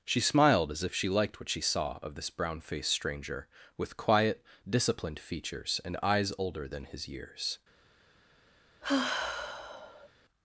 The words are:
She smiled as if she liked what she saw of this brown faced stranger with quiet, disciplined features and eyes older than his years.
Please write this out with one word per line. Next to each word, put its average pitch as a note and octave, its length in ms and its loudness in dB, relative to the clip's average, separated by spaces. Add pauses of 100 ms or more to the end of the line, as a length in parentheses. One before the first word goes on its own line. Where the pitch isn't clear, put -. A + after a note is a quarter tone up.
She - 160 0
smiled A#2 520 6
as D#2 120 -4
if F2+ 120 -2
she G2 140 0
liked G2+ 300 2
what D#2 100 -10
she E2 120 -2
saw D2 400 0
of D2+ 140 -8
this - 160 -8
brown E2 300 -2
faced D2+ 300 -4
stranger C#2+ 560 -4 (300)
with - 200 -4
quiet, G#2+ 460 4 (240)
disciplined F#2+ 520 0
features - 640 -6
and F2 160 -4
eyes G2+ 380 2
older D#2+ 280 -2
than C#2 180 -6
his - 220 -10
years. - 520 -8 (2750)